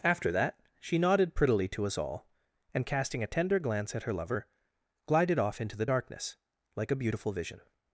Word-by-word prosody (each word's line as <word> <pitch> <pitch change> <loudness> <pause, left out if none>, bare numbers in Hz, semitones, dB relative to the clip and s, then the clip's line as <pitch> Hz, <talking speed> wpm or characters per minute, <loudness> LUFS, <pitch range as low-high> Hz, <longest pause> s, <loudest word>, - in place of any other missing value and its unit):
After 175 +1 +3
that - - +1 0.2
she 170 - 0
nodded 180 0 +5
prettily 110 -10 +4
to 105 +1 -3
us 100 - -2
all, - - -5 0.5
and 130 - 0
casting 135 -3 -1
a 105 - -1
tender 185 - +2
glance 105 - -2
at - - -4
her - - -2
lover, - - -3 0.6
glided 165 +3 +4
off 105 +3 0
into 105 -1 -5
the 110 - 0
darkness 130 +1 -2 0.4
like 110 +5 -3
a - - +4
beautiful 110 -4 -2
vision. 85 -4 -7
130 Hz, 190 wpm, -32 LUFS, 105-170 Hz, 0.6 s, nodded